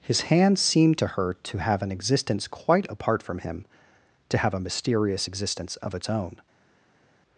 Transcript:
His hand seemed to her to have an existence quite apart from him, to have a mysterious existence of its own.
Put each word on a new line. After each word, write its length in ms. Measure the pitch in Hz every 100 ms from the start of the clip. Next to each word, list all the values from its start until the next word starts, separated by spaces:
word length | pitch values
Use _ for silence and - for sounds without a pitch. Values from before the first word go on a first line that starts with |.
His 200 | - 127
hand 360 | - 165 196 196
seemed 400 | - 165 160 151
to 100 | 98
her 280 | - 90
to 240 | 90 - 101
have 240 | 107 98
an 80 | 101
existence 560 | 92 98 135 - 101 -
quite 420 | - - 180 -
apart 320 | 104 - 110
from 180 | - 90
him, 260 | 87 82 - _ _ _ _ _ _
to 100 | 120
have 140 | 113
a 60 | 95
mysterious 680 | 92 - - 113 104 92
existence 520 | - 98 101 - 87 -
of 180 | 98
its 140 | 92 -
own. 320 | 110 87 - _ _ _ _ _ _ _ _ _